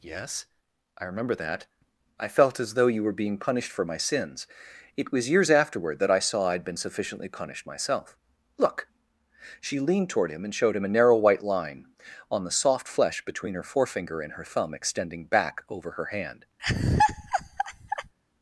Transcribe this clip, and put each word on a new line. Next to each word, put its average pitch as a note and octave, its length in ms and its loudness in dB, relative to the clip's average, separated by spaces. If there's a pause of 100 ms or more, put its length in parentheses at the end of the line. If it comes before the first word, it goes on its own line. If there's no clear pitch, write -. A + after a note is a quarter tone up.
"Yes, F2+ 460 -10 (500)
I F2+ 80 -8
remember G#2+ 300 -4
that. E2 320 -8 (520)
I A2 80 -6
felt C3+ 320 6
as A2 140 -4
though B2 140 6
you A2 160 2
were G#2+ 80 2
being G2+ 260 -2
punished B2 340 -2
for F#2+ 140 -2
my E2 120 -6
sins. E2 500 -4 (500)
It C#3 140 -4
was B2 180 0
years E3 220 6
afterward F#2+ 480 4
that G2 100 4
I F#2+ 80 8
saw G2 300 2
I'd F2+ 180 0
been F2+ 140 -6
sufficiently G2 500 -6
punished C#2+ 380 -12
myself. D#2 500 -4 (400)
Look!" - 320 0 (720)
She - 180 -6
leaned F3+ 300 0
toward F2+ 220 0
him D#2 120 -10
and G#2 120 -8
showed A2 200 2
him G2 120 -2
a G2+ 80 -2
narrow A#2 240 8
white G#2 240 6
line E2+ 460 -4 (420)
on G#2 140 -2
the F2 140 -2
soft C3 300 2
flesh F#2 380 0
between F#2 260 -6
her F2 100 -6
forefinger E2+ 600 -2
and D2+ 100 -10
her E2 120 -12
thumb, E2 300 -4
extending E2+ 520 -6
back F#2+ 420 0
over F2 220 -8
her E2 160 -6
hand. E2+ 400 -8 (2000)